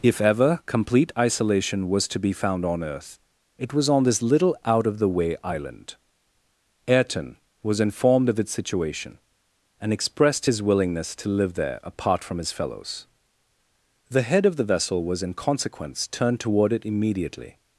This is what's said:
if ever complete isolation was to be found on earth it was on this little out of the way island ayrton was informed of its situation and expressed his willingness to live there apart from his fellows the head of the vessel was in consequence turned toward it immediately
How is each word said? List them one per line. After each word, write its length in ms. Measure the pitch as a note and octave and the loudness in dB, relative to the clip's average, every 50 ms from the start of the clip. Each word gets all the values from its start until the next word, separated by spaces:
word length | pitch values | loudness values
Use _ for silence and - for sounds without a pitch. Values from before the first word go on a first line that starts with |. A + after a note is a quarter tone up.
| - | 4
if 160 | A#2+ - - | 2 2 4
ever 420 | G#2 G#2+ G#2+ A2+ C3 D3 E3+ E3 _ | 2 2 4 4 4 2 2 0 _
complete 460 | - - A#2 G#2+ - A#2+ B2+ D#3 - - | -2 -2 -2 0 4 4 4 4 2 0
isolation 720 | A#2+ A#2+ A#2+ - - A#2 G#2+ G2+ G2 F#2+ - - G2 F#2+ | 0 0 0 0 0 0 2 2 0 0 -2 -4 -4 -2
was 200 | F2+ F#2+ G2 - | 0 0 0 0
to 100 | - - | -2 -4
be 160 | G2+ G2 G2+ F#2 | -2 0 0 0
found 320 | - - G2 F#2+ F#2 F2+ | 0 -2 -2 -2 -2 -2
on 180 | F2 F2 E2+ E2 | -2 -2 -4 -4
earth 360 | D2+ C#2+ C2+ - - - _ _ _ _ _ _ _ _ - | -6 -8 -10 -12 -16 -20 _ _ _ _ _ _ _ _ -12
it 120 | B2+ A#2 | -10 -2
was 160 | C#3 D3 C#3+ | -2 0 2
on 140 | C#3+ C#3+ C3+ | 4 4 4
this 220 | C3 B2+ A2+ - A#2+ | 4 4 2 2 2
little 340 | A#2 C#3 D#3 F3+ F#3 D#3 - - | 2 4 4 4 2 0 0 0
out 220 | A2+ A2+ A2+ A2 | 2 2 2 2
of 100 | A2 G#2 | 0 0
the 100 | G#2+ A2 | 2 0
way 300 | G2 F2+ F2 E2+ E2 E2 - - | 2 2 0 0 0 -2 -4 -6
island 500 | F2+ E2+ D#2 C#2 C2 A#1+ G1+ G1+ - - _ _ _ _ _ _ _ _ _ _ _ _ _ _ _ _ _ _ | -6 -6 -6 -6 -10 -12 -14 -18 -20 -20 _ _ _ _ _ _ _ _ _ _ _ _ _ _ _ _ _ _
ayrton 480 | - B2+ C3 B2 - - F#2 C#2+ B1+ - _ _ _ _ _ | 2 2 2 2 0 -4 -8 -8 -8 -16 _ _ _ _ _
was 180 | - G#2+ G#2+ G2+ | -4 -2 0 2
informed 480 | G#2+ G#2+ G2+ - - B2+ B2+ B2+ B2+ | 0 0 0 2 4 4 4 4 2
of 120 | A#2+ A2 A2 | 2 0 0
its 120 | G#2 - | -2 -2
situation 680 | - - G2 - - F#2 E2 D#2 D#2 - - - - _ _ _ _ _ _ _ _ _ _ _ _ _ | -4 -8 -6 -4 -2 -2 -2 -2 -4 -8 -12 -14 -18 _ _ _ _ _ _ _ _ _ _ _ _ _
and 140 | G2+ G#2+ G#2+ | -4 -4 -2
expressed 540 | G2+ - - _ - D3+ D3 C#3 - - | -2 -4 -8 _ 2 2 2 2 2 0
his 160 | C#3+ A#2+ G#2 | 0 0 0
willingness 540 | G#2 G2+ G2+ G2 F#2+ F2+ E2+ E2 D#2+ - - | 2 2 4 4 2 0 -2 -4 -6 -8 -12
to 220 | - - G#2+ G2 | -8 -4 -2 0
live 160 | G2+ G2+ F#2 F2 | 0 0 -2 -2
there 260 | F2 D#2 C#2 B1 - - | -4 -4 -4 -6 -8 -12
apart 400 | F2+ - - - G#2 F#2 F2 - | -14 -14 -4 0 0 0 0 -2
from 140 | - F#2 | -8 -8
his 140 | E2+ E2 - | -6 -6 -8
fellows 560 | - - E2 C2 A1+ G1+ - - - - - _ _ _ _ _ _ _ _ _ _ _ _ _ _ _ _ _ _ _ _ _ | -6 -6 -8 -8 -8 -12 -12 -14 -14 -14 -16 _ _ _ _ _ _ _ _ _ _ _ _ _ _ _ _ _ _ _ _ _
the 120 | B2 C3 | 0 0
head 240 | A#2+ A2 D#3+ G3 F#3+ | 2 4 2 4 4
of 100 | G3+ E3+ | 2 2
the 80 | C#3+ A#2 | 2 0
vessel 400 | G2+ F#2+ E2+ - - F#2+ F2+ E2+ | 2 2 0 2 -2 -2 -2 -2
was 180 | E2+ F2+ F2 | -2 -4 -4
in 120 | F#2 F2+ F#2 | -4 -6 -8
consequence 760 | - - C#3+ C#3+ C3 - - - - E2 D2 C2 - - | -4 -2 -2 -2 -2 -4 -8 -8 -10 -12 -12 -8 -8 -8
turned 320 | - - - B2+ A#2+ B2 A2+ | -8 -4 -2 0 0 0 -2
toward 320 | - A2+ G#2 G#2 G#2 G#2 | -2 0 2 4 4 4
it 140 | A#2 A2 - | 2 -2 -2
immediately 720 | G#2+ G#2+ G#2 G#2+ A2 G2+ F#2+ E2+ D2 - - A#1+ B1 _ _ _ _ _ | -4 -2 0 0 0 0 -2 -4 -6 -8 -12 -16 -18 _ _ _ _ _